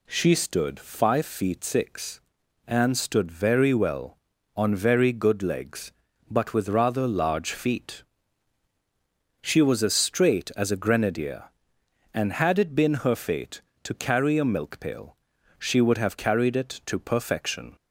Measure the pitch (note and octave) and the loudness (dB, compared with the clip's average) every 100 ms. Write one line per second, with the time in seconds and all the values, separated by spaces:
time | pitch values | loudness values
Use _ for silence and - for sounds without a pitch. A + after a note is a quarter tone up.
0 | _ - F3 E3 - F2+ D2 C#2 - - | _ 0 2 2 0 -2 -2 -6 -18 0
1 | G#2+ C3 - - F#2+ F2 - B2 - - | 2 2 -2 -4 -4 -4 -2 -2 -2 -10
2 | - - _ _ _ _ - A#2+ B2 B2 | -14 -14 _ _ _ _ -4 0 2 0
3 | - A#2 E2+ E2 G#2 B2 C3+ B2 F2+ C#2 | 0 0 0 -2 2 4 2 2 0 -2
4 | C2 _ _ _ _ - G#2+ G2 A2 A#2+ | -10 _ _ _ _ -2 0 2 2 4
5 | B2+ A#2 G#2+ G#2+ F#2 C2+ C2+ - - _ | 4 4 2 2 -2 -4 -8 -14 -16 _
6 | _ _ _ A#2 A2+ A2+ G2+ G#2+ A#2+ B2 | _ _ _ -2 0 -2 0 2 2 0
7 | C3 F#2+ D#2+ D#2+ D#2 - B2 A#2 - - | -2 0 0 -2 -6 -4 -2 -2 -6 -20
8 | _ _ _ _ _ _ _ _ _ _ | _ _ _ _ _ _ _ _ _ _
9 | _ _ _ _ - D#3+ C#3 A#2 G#2+ - | _ _ _ _ 0 4 4 4 2 0
10 | - - F3+ G2 - - G2+ G2 G2 A#2 | -2 2 2 2 -4 -6 -4 -2 2 2
11 | G#2 E2 C#2+ B1+ - _ _ _ _ _ | 2 -2 -8 -10 -16 _ _ _ _ _
12 | _ A2 G2+ - D#3+ F#3 F3+ C#3 D3+ C#3+ | _ -4 -2 0 0 2 0 2 2 2
13 | C3 A2+ - D#2 A#1+ - _ _ - - | 0 0 -2 -6 -6 -16 _ _ -10 -8
14 | - B2 C#3+ D3+ C#3 G2 D2 - D#2+ G#1+ | 0 0 2 2 0 -2 -4 -8 -8 -8
15 | - _ _ _ _ _ - B2+ A#2+ A2+ | -14 _ _ _ _ _ 0 4 4 4
16 | G#2+ - A2+ A2 B2 B2+ C3 - - G2+ | 0 0 0 2 0 -2 -6 -12 -6 -6
17 | - A#2+ - E2 - - A#1+ - _ | -2 -2 -2 -6 -4 -8 -12 -20 _